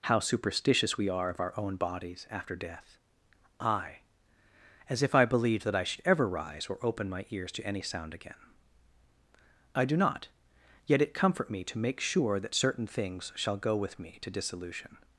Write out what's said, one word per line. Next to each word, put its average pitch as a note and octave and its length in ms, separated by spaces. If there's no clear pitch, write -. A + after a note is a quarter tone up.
How A2+ 140
superstitious - 760
we G2+ 140
are F2+ 200
of F2 100
our F2+ 180
own G2+ 180
bodies F2+ 540
after F#2+ 260
death! E2+ 420
I, F#2+ 380
as B2+ 140
if C#3 120
I B2+ 120
believed A2+ 400
that G2+ 100
I F#2 80
should - 220
ever D#3 220
rise D#2 400
or F#2+ 140
open A2 280
my F#2 200
ears F#2 240
to - 120
any G2+ 160
sound D#2+ 320
again! - 220
I C3 80
do D3 140
not, - 320
yet C#3+ 160
it - 120
comfort - 360
me F#2 160
to - 120
make A#2+ 220
sure G#2+ 400
that G#2+ 140
certain B2 340
things F#2 480
shall G2+ 220
go G#2+ 180
with G2+ 240
me E2 220
to - 80
dissolution. F2+ 680